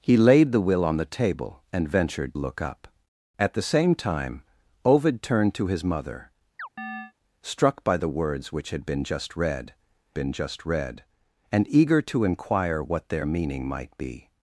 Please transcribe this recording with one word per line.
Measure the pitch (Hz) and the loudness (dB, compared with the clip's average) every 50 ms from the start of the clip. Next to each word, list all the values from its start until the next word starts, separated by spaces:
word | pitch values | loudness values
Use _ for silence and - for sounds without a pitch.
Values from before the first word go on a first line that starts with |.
| _ | _
He | - 123 | 6 6
laid | 110 110 120 131 151 160 139 | 8 8 8 8 8 6 4
the | 117 113 | 4 0
Will | 92 92 92 90 87 | 2 2 2 2 2
on | 80 80 | 0 0
the | 78 80 | -2 -2
table, | - - - 123 98 82 - 60 - - _ _ _ | -4 -4 -2 -2 -2 -2 -4 -8 -12 -12 _ _ _
and | - 92 82 | -4 -4 -2
ventured | 73 78 95 87 78 - - 71 65 - | 2 2 2 2 0 -2 -6 -8 -6 -6
look | 71 69 64 - - | -6 -6 -6 -6 -6
up. | 82 69 - _ - - _ _ _ _ _ _ _ _ _ - | -8 -8 -8 _ -20 -20 _ _ _ _ _ _ _ _ _ -4
At | - - - | -4 -2 -2
the | 113 | -4
same | - - - 151 165 180 170 | -4 0 2 2 4 4 2
time, | - - 104 82 73 69 64 - 69 _ _ _ _ _ _ _ _ _ | 2 0 -2 -2 -2 -4 -6 -8 -12 _ _ _ _ _ _ _ _ _
Ovid | 123 139 147 139 165 131 110 | 4 4 6 4 2 -2 -2
turned | - - 127 110 104 101 - | -4 0 2 2 2 2 0
to | - 107 | 0 -2
his | 90 95 82 | -2 -2 -2
mother, | 92 90 82 76 64 64 60 65 - _ _ _ _ _ _ - - - _ - - - 381 - - - _ _ _ _ _ _ | 0 -2 -2 -2 -6 -8 -12 -12 -16 _ _ _ _ _ _ -18 -18 -16 _ -12 -10 -10 -10 -12 -14 -16 _ _ _ _ _ _
struck | - - - - 151 139 - - | -14 -14 -2 0 0 0 0 0
by | _ 107 90 85 | _ -2 0 0
the | 85 80 | -2 -4
words | 69 76 82 76 71 69 67 - | -2 -2 -2 -2 -4 -6 -8 -8
which | - 76 - - | -8 -8 -6 -6
had | - 73 - | -8 -8 -4
been | - 71 69 | -4 -4 -4
just | 67 - 78 69 - - - | -2 -4 -6 -6 -8 -10 -6
read | 82 85 80 69 65 60 - _ _ _ _ _ _ _ _ _ | -4 -2 -2 -2 -6 -10 -14 _ _ _ _ _ _ _ _ _
been | 73 69 69 | -6 -4 -4
just | 65 - 78 73 - - - | -4 -4 -6 -8 -8 -10 -4
read, | 80 82 78 69 62 60 - _ _ _ _ _ _ _ _ _ _ | -2 -2 -2 -2 -6 -10 -16 _ _ _ _ _ _ _ _ _ _
and | - 104 101 - | 0 0 2 4
eager | 139 147 165 143 160 151 | 6 4 6 6 4 2
to | 147 - - 127 110 | 2 0 0 2 2
inquire | 92 87 - - - 107 98 92 85 80 78 | 2 0 -2 -2 -2 -2 0 0 0 -2 -2
what | 69 73 85 80 _ _ | -2 -2 -4 -4 _ _
their | 82 80 73 | -4 -2 -2
meaning | 73 80 85 82 71 67 67 65 67 | 0 0 0 -2 -2 -4 -4 -6 -6
might | 67 67 64 - _ - | -6 -8 -10 -12 _ -10
be. | 69 64 60 62 _ _ _ _ | -10 -8 -10 -12 _ _ _ _